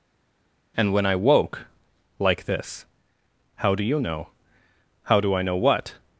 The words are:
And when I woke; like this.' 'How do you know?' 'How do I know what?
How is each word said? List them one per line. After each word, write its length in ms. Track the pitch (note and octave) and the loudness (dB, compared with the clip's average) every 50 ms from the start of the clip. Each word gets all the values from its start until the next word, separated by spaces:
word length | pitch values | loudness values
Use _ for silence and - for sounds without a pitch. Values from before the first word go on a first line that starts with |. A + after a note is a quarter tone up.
| _ _ _ _ _ _ _ _ _ _ _ _ _ _ _ | _ _ _ _ _ _ _ _ _ _ _ _ _ _ _
And 160 | - G#2+ G2+ G2 | -2 0 0 0
when 120 | G2+ G2 | 0 0
I 100 | G2 F#2+ | 0 0
woke; 520 | F#2 G2+ B2+ D3+ A#2 D#2+ - - - - - _ _ _ _ _ _ _ _ _ _ | 2 4 4 4 4 2 0 -8 -16 -16 -20 _ _ _ _ _ _ _ _ _ _
like 260 | G2 F#2+ F2+ - - | 0 0 0 0 -2
this.' 420 | - G2 F#2 - - - - - _ _ _ _ _ _ _ _ _ _ _ _ _ _ | -6 -6 -6 -6 -12 -16 -18 -18 _ _ _ _ _ _ _ _ _ _ _ _ _ _
'How 180 | - - G2+ G2 | -4 -2 -2 0
do 80 | F#2+ | 0
you 180 | G2+ A2 C#3+ D#3 | -2 -2 -2 -2
know?' 280 | A#2+ E2+ D#2+ D#2 - - _ _ _ _ _ _ _ _ _ _ _ _ _ _ _ | -2 -4 -4 -6 -8 -12 _ _ _ _ _ _ _ _ _ _ _ _ _ _ _
'How 160 | - A2+ G#2 | 2 2 2
do 140 | G2+ G2 F#2+ | 4 2 0
I 80 | F#2 | 0
know 140 | F#2 F#2+ F2+ | 0 -2 -2
what? 380 | F#2 G#2+ C#3 A#2+ G#2 - - - - _ _ _ | 0 2 0 0 0 -4 -12 -20 -20 _ _ _